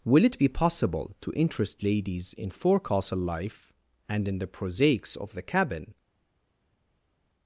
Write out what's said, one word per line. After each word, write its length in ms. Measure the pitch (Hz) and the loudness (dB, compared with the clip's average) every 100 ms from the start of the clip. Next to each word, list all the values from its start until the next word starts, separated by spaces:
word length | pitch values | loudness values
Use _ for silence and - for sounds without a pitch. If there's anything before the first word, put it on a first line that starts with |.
Will 220 | 110 143 | 6 6
it 140 | 240 - | 6 4
be 80 | 135 | 0
possible 680 | - 170 - 107 80 - - | 2 0 2 0 -2 -6 -8
to 100 | - | -6
interest 480 | - 160 - 104 - | 0 0 0 -4 0
ladies 500 | 101 104 98 90 90 | 0 0 -2 -4 -6
in 160 | - 98 | -6 -8
forecastle 680 | - 180 196 - 98 - 92 | -2 2 2 2 -2 0 -2
life 520 | 87 82 101 - _ _ _ _ - | -2 -4 -6 -10 _ _ _ _ -4
and 180 | 107 101 | -2 -2
in 120 | 95 | -4
the 80 | 92 | -6
prosaics 680 | - 95 90 147 113 - | -6 -4 2 2 2 -2
of 180 | - - | -4 -6
the 100 | 92 | -12
cabin 500 | - 185 165 82 80 - _ _ _ _ _ _ _ _ _ _ _ _ _ _ | -4 -2 -2 -4 -10 -20 _ _ _ _ _ _ _ _ _ _ _ _ _ _